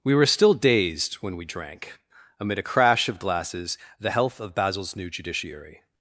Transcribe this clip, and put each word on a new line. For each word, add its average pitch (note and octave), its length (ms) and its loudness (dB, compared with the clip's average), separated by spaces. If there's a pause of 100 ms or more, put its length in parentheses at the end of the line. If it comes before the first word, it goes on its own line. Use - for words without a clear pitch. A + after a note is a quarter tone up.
We C3+ 120 2
were D3 100 6
still G#3 300 6
dazed G#2 600 2
when F#2+ 200 -8
we E2+ 100 -10
drank, D#2+ 540 -12 (400)
amid G#2 180 -2
a G2 60 -6
crash A#2+ 440 4
of G2+ 120 -6
glasses, F2 580 -4 (220)
the G2+ 120 -4
health A#2+ 300 0
of G2+ 140 -12
Basil's G2 420 -2
new F#2 140 -8
judiciary. D#2 720 -10 (200)